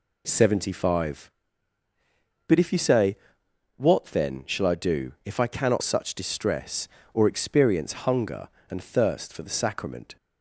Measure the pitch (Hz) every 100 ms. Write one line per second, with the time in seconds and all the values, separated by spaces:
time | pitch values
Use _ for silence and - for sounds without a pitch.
0 | _ _ - - 107 101 98 92 92 87
1 | 78 69 - _ _ _ _ _ _ _
2 | _ _ _ _ - 160 175 180 - 123
3 | 98 98 _ _ _ _ _ _ 143 185
4 | - 90 71 65 67 - 92 87 92 76
5 | 65 - - - 120 - 131 120 - -
6 | - - - - 104 73 - - - -
7 | _ 110 107 - - 147 131 87 71 -
8 | - 127 110 55 50 _ _ 90 - 123
9 | 104 76 - - 85 - 113 - - 62
10 | - - _ _